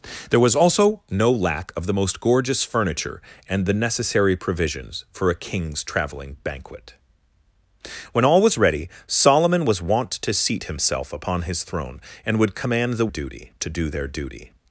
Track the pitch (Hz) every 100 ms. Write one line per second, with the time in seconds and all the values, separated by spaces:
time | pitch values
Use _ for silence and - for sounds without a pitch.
0 | - - - 120 120 131 170 185 208 214
1 | _ 98 113 123 87 80 87 - 87 98
2 | 98 - 113 127 127 131 - 117 95 -
3 | - - - - - 95 92 104 117 -
4 | 110 107 98 90 - 87 78 67 55 -
5 | - - 92 80 - 98 80 73 - 90
6 | 73 71 69 69 - 69 - - - _
7 | _ _ _ _ _ _ _ _ - -
8 | - 117 127 175 220 - 95 76 85 -
9 | - - 143 143 170 175 139 95 90 110
10 | 127 - - 101 - 113 - 76 - 67
11 | 69 73 - 90 82 85 - 87 64 64
12 | - - - 110 110 - 123 117 120 113
13 | 110 80 67 53 - _ 78 82 80 71
14 | 69 76 67 57 - _ _